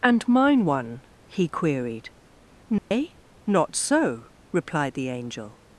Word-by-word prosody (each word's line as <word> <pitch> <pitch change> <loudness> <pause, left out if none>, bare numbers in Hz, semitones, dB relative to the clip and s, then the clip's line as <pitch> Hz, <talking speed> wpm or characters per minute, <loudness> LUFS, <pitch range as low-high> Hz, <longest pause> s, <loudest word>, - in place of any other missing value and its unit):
"And 240 -1 +5
mine 260 -1 +6
one?" 130 -4 -2 0.2
he 180 -2 -1
queried. 125 -9 -3 0.6
"Nay, 225 - -2 0.3
not - - +2
so," 280 - +1 0.2
Replied 150 -6 -2
the 130 -2 -5
Angel. 120 -3 -10
150 Hz, 115 wpm, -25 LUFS, -, 0.6 s, mine